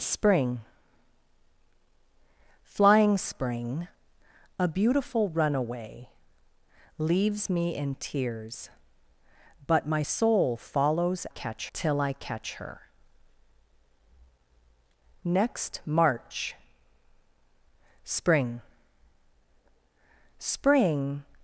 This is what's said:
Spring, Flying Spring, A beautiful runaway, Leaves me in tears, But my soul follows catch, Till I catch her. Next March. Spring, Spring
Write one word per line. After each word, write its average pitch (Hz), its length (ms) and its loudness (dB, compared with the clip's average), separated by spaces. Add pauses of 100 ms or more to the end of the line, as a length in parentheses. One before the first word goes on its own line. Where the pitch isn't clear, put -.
Spring, 127 600 2 (2000)
Flying 208 540 4
Spring, 123 680 -4 (720)
A 180 100 2
beautiful 214 640 0
runaway, 123 800 -2 (880)
Leaves 190 540 0
me 170 240 0
in 139 240 -2
tears, 113 720 -6 (960)
But 160 200 2
my 156 140 0
soul 175 560 2
follows 160 720 0
catch, - 440 -8
Till 147 280 0
I 139 120 -2
catch - 420 -8
her. - 260 -12 (2500)
Next 180 640 -2
March. 151 640 -2 (1500)
Spring, 127 580 0 (1800)
Spring 147 880 0 (180)